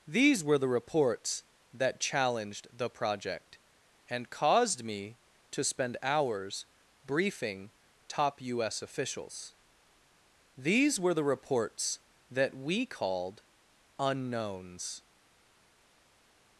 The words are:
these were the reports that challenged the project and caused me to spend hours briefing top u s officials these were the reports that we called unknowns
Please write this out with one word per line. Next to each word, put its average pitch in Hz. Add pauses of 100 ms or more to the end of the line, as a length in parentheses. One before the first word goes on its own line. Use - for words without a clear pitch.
these 233
were 147
the 135
reports 127 (280)
that 123
challenged 120
the 120
project 101 (500)
and 120
caused 170
me 107 (320)
to 147
spend 123
hours 123 (400)
briefing 131 (360)
top 143
u 120
s 104
officials - (1000)
these 208
were 180
the 160
reports - (300)
that 127
we 165
called 95 (560)
unknowns 113 (1600)